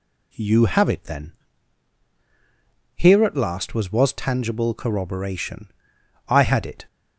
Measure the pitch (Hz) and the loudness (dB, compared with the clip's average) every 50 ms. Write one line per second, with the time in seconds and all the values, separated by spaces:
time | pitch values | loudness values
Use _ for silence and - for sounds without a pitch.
0 | _ _ _ _ _ _ _ - 107 101 110 117 117 104 - 202 208 143 92 - | _ _ _ _ _ _ _ -6 0 2 4 4 4 4 4 2 2 2 -2 -4
1 | _ - 80 73 76 80 - _ _ _ _ _ _ _ _ _ _ _ _ _ | _ -10 -10 -10 -10 -12 -16 _ _ _ _ _ _ _ _ _ _ _ _ _
2 | _ _ _ _ _ _ _ _ _ _ _ _ _ _ _ _ _ _ _ - | _ _ _ _ _ _ _ _ _ _ _ _ _ _ _ _ _ _ _ 4
3 | - 180 196 208 220 202 - 139 113 87 - - - - - 117 101 90 104 113 | 6 6 6 6 4 2 0 -2 -2 -2 -2 -6 -8 -6 -4 -4 -4 -2 0 0
4 | 135 139 - - - 135 123 127 120 110 110 113 117 117 110 - - 120 104 101 | 0 0 0 -6 -4 -4 -2 -2 -4 -4 -4 -2 -2 -4 -4 -4 -4 -4 -2 -2
5 | 95 90 95 92 95 98 95 90 - - - - - - _ _ _ _ _ _ | -4 -4 -6 -6 -6 -6 -6 -8 -8 -10 -12 -14 -16 -20 _ _ _ _ _ _
6 | _ _ _ _ _ - 123 143 135 - 131 120 - - - - - _ _ _ | _ _ _ _ _ 0 2 2 4 4 0 0 -2 -6 -12 -14 -20 _ _ _
7 | _ _ _ | _ _ _